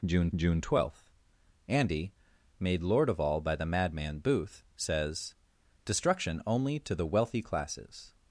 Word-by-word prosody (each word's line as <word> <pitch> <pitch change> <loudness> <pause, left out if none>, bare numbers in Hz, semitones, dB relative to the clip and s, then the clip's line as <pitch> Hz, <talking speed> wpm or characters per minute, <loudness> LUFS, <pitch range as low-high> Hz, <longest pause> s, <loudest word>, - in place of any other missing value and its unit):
June 90 -2 +3
june 85 -2 +2
twelfth. - - 0 0.6
Andy, 95 - +1 0.4
made 90 -2 0
lord 90 - +4
of - - -1
all 75 +1 +1
by 80 0 0
the 80 - -4
madman, 80 -4 -1
Booth, - - 0
says, 75 +1 -2 0.5
"Destruction 80 -2 +1
only 135 +7 +1
to - - -4
the 85 - -1
wealthy 115 +6 +2
classes." 115 - -6
85 Hz, 135 wpm, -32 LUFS, 80-100 Hz, 0.6 s, lord